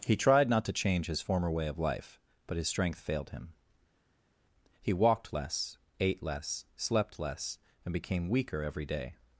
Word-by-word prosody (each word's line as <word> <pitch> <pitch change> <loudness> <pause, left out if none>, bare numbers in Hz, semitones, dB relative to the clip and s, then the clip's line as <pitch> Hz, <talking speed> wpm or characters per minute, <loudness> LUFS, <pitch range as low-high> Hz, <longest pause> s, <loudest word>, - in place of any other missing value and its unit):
He 110 - +4
tried 135 +4 +7
not 115 -1 +4
to - - -2
change 90 -5 +1
his 80 -1 -1
former 90 -3 0
way 80 -1 -1
of 75 - -5
life, - - -3 0.3
but 90 - -4
his 80 0 0
strength 90 -2 +1
failed - - -4
him. 85 - -11 1.3
He - - +1
walked 115 +2 +4
less, 75 -2 -2 0.2
ate 95 -1 +1
less, 75 -1 -4
slept - - 0
less, 65 0 -4 0.3
and 90 - -5
became 90 0 -2
weaker 125 -11 +1
every 75 0 -4
day. 70 -3 -5
85 Hz, 170 wpm, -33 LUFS, 75-105 Hz, 1.3 s, tried